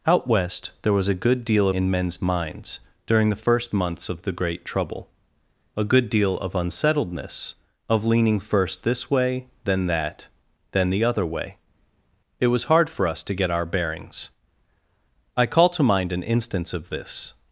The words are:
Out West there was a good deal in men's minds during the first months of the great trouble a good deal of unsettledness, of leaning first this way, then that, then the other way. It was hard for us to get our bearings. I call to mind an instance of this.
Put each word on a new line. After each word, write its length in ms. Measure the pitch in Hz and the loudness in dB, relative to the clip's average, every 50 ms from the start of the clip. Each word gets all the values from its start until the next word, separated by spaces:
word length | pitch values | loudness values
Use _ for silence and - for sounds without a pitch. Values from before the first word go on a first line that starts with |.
| _ | _
Out 200 | 156 175 - - | 2 2 2 2
West 440 | 123 113 98 90 87 - - - - - _ | 2 2 2 2 -2 -6 -8 -10 -12 -18 _
there 120 | - 107 101 | 0 2 2
was 140 | 98 92 | 2 2
a 140 | 98 98 92 | 2 -2 0
good 240 | - 120 127 127 117 | 2 0 0 0 0
deal 240 | 113 110 104 98 95 | 0 2 4 4 2
in 200 | 92 92 92 92 | 2 2 0 0
men's 280 | 95 90 92 90 - - | 0 0 0 -2 -4 -2
minds 600 | 92 90 90 87 82 78 - - - - - - - _ _ _ _ | -2 0 0 0 -2 -4 -8 -12 -12 -14 -14 -14 -16 _ _ _ _
during 240 | - 113 110 107 107 | 2 2 4 4 2
the 140 | 101 - - | 0 0 2
first 280 | 120 120 117 - - | 2 2 2 0 -2
months 380 | - 98 90 87 85 - - - | 0 0 0 0 -2 -6 -6 -6
of 140 | 90 82 - | -6 -4 -4
the 80 | 101 | -6
great 340 | 87 - 92 85 85 - _ | -4 -2 -2 -2 -2 -6 _
trouble 420 | - - 98 90 78 - - - _ _ _ _ _ _ _ _ _ _ _ _ _ _ | -4 -2 -2 -2 -2 -6 -12 -12 _ _ _ _ _ _ _ _ _ _ _ _ _ _
a 80 | 107 107 | -4 0
good 240 | 104 123 131 123 | 4 2 2 2
deal 300 | 107 113 107 101 95 95 | 2 0 2 2 2 0
of 180 | - - 90 - | -2 -4 -2 -2
unsettledness, 1000 | 92 87 87 - - - 151 156 147 113 87 87 76 - - - - - - - _ _ _ _ _ _ - | -2 -2 -2 -2 0 0 0 2 0 -2 -2 -6 -8 -8 -8 -8 -8 -8 -8 -12 _ _ _ _ _ _ 0
of 160 | 113 107 107 | 0 0 2
leaning 340 | 113 113 117 113 110 107 101 | 2 2 4 4 2 2 0
first 440 | 95 - - 101 92 87 - - - | 0 0 2 2 2 0 -2 -4 -2
this 260 | 117 123 - - - | -2 -2 -2 -2 -2
way, 380 | 143 131 127 127 127 127 127 - _ _ _ | 0 0 0 0 -2 -4 -8 -12 _ _ _
then 220 | 98 95 95 92 | -2 0 0 0
that, 400 | 87 85 80 78 78 - - - - _ _ _ _ _ _ _ _ | 0 0 0 -2 -4 -6 -10 -20 -20 _ _ _ _ _ _ _ _
then 200 | - 98 92 90 | 0 0 2 2
the 120 | 95 101 110 | 2 0 0
other 220 | 120 117 110 92 | 0 0 0 -2
way. 320 | 80 82 78 78 - - _ _ _ _ _ _ _ _ _ _ _ _ _ _ _ _ _ | -2 -4 -6 -6 -8 -12 _ _ _ _ _ _ _ _ _ _ _ _ _ _ _ _ _
It 100 | 123 120 | 0 2
was 160 | 120 120 - | 2 0 2
hard 260 | - 160 170 165 - | 2 2 2 2 0
for 160 | - - 95 | 0 -2 -2
us 160 | 85 80 - - | -2 -2 -4 -6
to 100 | - 98 | -6 -2
get 160 | 90 92 87 | -2 0 0
our 160 | 87 85 85 | 0 -2 -2
bearings. 640 | 82 92 90 85 80 78 85 87 87 - - - - _ _ _ _ _ _ _ _ _ _ _ _ _ _ _ _ _ _ _ _ _ | -2 -2 -2 -2 -2 -4 -8 -12 -12 -12 -12 -12 -14 _ _ _ _ _ _ _ _ _ _ _ _ _ _ _ _ _ _ _ _ _
I 120 | 123 123 | 0 0
call 220 | 117 - 170 170 175 | 2 4 4 4 4
to 120 | - - | 4 2
mind 320 | 147 117 101 95 92 87 90 | 2 4 4 2 2 0 -2
an 80 | 92 | -4
instance 540 | - - 117 120 113 - - 90 85 - - | -2 0 0 0 0 -2 -4 -4 -4 -2 -6
of 140 | 85 80 - | -6 -6 -6
this. 440 | - 69 - - - - - - - _ _ _ | -8 -8 -6 -8 -8 -8 -8 -10 -12 _ _ _